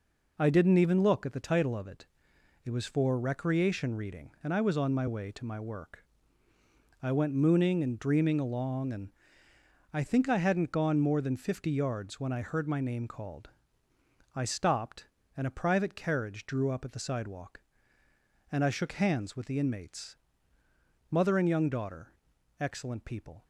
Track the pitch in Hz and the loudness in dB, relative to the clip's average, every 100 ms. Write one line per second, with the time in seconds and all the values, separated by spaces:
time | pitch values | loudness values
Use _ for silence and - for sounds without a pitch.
0 | _ _ _ - 151 160 180 180 175 185 | _ _ _ 2 4 6 6 6 6 4
1 | 202 180 135 127 - 165 147 113 98 - | 4 2 -2 -8 0 0 2 -2 -8 -14
2 | - _ _ _ _ _ 123 120 - 147 | -20 _ _ _ _ _ -6 -6 -2 0
3 | 131 127 123 139 170 165 185 - 127 110 | 2 2 -2 -2 0 2 2 0 -2 -2
4 | 104 90 - _ 147 185 220 147 139 135 | -6 -10 -16 _ -4 0 2 2 2 0
5 | 127 110 98 - 120 107 110 104 82 - | 0 -4 -6 -8 -8 -8 -8 -8 -12 -20
6 | _ _ _ _ _ _ _ _ _ _ | _ _ _ _ _ _ _ _ _ _
7 | 131 135 151 135 151 175 180 180 135 117 | -2 0 0 2 6 6 4 2 0 -2
8 | 139 147 156 151 131 120 131 131 135 110 | 2 4 4 2 0 -2 -2 -2 -4 -6
9 | 98 _ _ _ _ _ _ _ _ 151 | -10 _ _ _ _ _ _ _ _ -6
10 | 143 247 262 220 180 180 165 160 156 151 | 2 2 2 2 2 2 0 2 2 4
11 | 147 147 135 131 - 190 160 139 139 110 | 4 2 0 -2 -4 -4 -2 0 0 -2
12 | 98 - 131 123 117 160 151 143 131 120 | -8 -6 -4 -4 -4 -4 -2 -2 -2 -4
13 | 117 - 101 78 - _ _ _ _ _ | -6 -8 -12 -12 -18 _ _ _ _ _
14 | _ _ _ 135 123 - 185 127 113 - | _ _ _ -6 -4 0 2 2 -2 -12
15 | - _ _ - 135 - 175 190 196 - | -20 _ _ -6 -6 -2 0 2 0 -4
16 | - 147 107 104 - 135 135 127 127 113 | -2 -2 -2 -8 -4 0 0 -2 -8 -10
17 | - 123 104 92 87 - _ _ _ _ | -4 -4 -6 -10 -14 -20 _ _ _ _
18 | _ _ _ _ _ 147 143 - 175 - | _ _ _ _ _ 0 0 0 -6 0
19 | 196 139 101 - 120 135 139 107 82 - | 0 0 -4 -10 -6 -2 -2 -2 -10 -16
20 | - - _ _ _ _ _ _ _ _ | -16 -20 _ _ _ _ _ _ _ _
21 | _ 156 185 190 175 160 156 127 101 85 | _ 2 4 4 4 4 2 0 -6 -10
22 | - _ _ _ _ _ 143 - 123 113 | -16 _ _ _ _ _ -6 -6 -8 -8
23 | - 113 - 82 | -8 -12 -12 -20